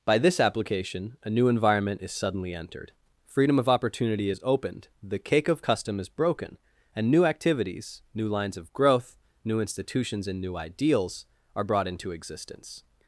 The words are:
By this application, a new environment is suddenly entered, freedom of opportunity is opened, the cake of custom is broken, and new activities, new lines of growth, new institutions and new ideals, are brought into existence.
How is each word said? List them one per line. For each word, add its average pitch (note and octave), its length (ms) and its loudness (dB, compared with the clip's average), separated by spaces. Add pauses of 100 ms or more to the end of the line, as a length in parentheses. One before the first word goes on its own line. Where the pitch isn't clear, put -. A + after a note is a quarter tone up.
By A2 140 4
this E3 220 4
application, G#2 840 -2
a A2 60 -8
new A#2 180 4
environment G#2 540 2
is F#2 100 -10
suddenly F#2 440 -4
entered, - 360 -12 (360)
freedom C#3 320 4
of B2 100 2
opportunity A2 600 0
is F#2+ 160 -2
opened, G2 420 -2 (160)
the G2 160 -6
cake D#3 300 2
of D#3+ 120 0
custom G#2+ 400 -2
is F#2 120 -6
broken, - 480 -2 (360)
and A2 160 0
new E3+ 140 6
activities, A#2 800 -2 (120)
new G#2+ 140 -2
lines G2+ 300 -2
of E2+ 160 -16
growth, C3 420 4 (280)
new A2 160 0
institutions G#2 680 -4
and F#2+ 160 -6
new F#2 140 -6
ideals, F2+ 720 -2 (300)
are G#2 80 -2
brought G2+ 220 0
into F#2 240 -8
existence. - 720 -14 (260)